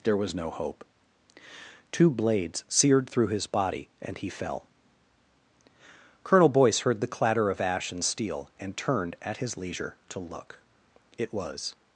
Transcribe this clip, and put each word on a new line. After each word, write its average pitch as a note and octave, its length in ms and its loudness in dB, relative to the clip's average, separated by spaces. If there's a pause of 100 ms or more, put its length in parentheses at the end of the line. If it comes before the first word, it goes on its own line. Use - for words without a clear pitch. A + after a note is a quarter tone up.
There G#2+ 140 2
was G2 160 -4
no E2 160 -6
hope. D2+ 340 -8 (1080)
Two E3+ 180 6
blades A2 580 0
seared C3+ 420 4
through A#2 180 2
his G2 180 -2
body F#2+ 440 -4 (120)
and - 160 -10
he G2 120 -8
fell. - 380 -8 (1600)
Colonel F3+ 260 8
Boyce B2 300 6
heard A2+ 220 0
the A#2+ 60 0
clatter A2+ 420 0
of F#2+ 120 -4
ash F#2 300 -2
and F2+ 120 -8
steel D#2+ 460 -4 (100)
and F#2+ 180 -10
turned F#2 440 -2
at G#2+ 160 -8
his A#2+ 200 -6
leisure F2+ 400 -8 (120)
to - 100 -10
look. E2 400 -12 (580)
It A#2 160 -6
was D#2+ 420 -8 (200)